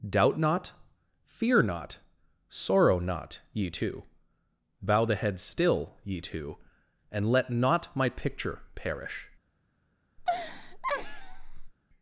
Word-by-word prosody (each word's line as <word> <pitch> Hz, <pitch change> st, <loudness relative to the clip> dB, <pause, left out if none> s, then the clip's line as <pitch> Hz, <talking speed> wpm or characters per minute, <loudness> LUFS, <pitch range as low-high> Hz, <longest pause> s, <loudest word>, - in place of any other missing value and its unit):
Doubt 100 Hz, +8 st, +4 dB
not, 160 Hz, +4 st, +2 dB, 0.5 s
fear 240 Hz, +1 st, +4 dB
not, 85 Hz, -6 st, -4 dB, 0.5 s
sorrow 95 Hz, -1 st, +5 dB
not, 90 Hz, -1 st, -4 dB
ye 100 Hz, -4 st, -2 dB
two. 85 Hz, -, -3 dB, 0.8 s
Bow 105 Hz, +3 st, +4 dB
the 110 Hz, -2 st, +2 dB
head 100 Hz, -2 st, -1 dB
still, -, -, +1 dB
ye 95 Hz, -4 st, -5 dB
two, 80 Hz, -4 st, -6 dB, 0.6 s
and 105 Hz, +1 st, 0 dB
let 130 Hz, 0 st, +4 dB
not 130 Hz, +8 st, +2 dB
my -, -, +3 dB
picture -, -, -5 dB
perish. -, -, -6 dB
105 Hz, 100 wpm, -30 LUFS, 90-125 Hz, 0.8 s, sorrow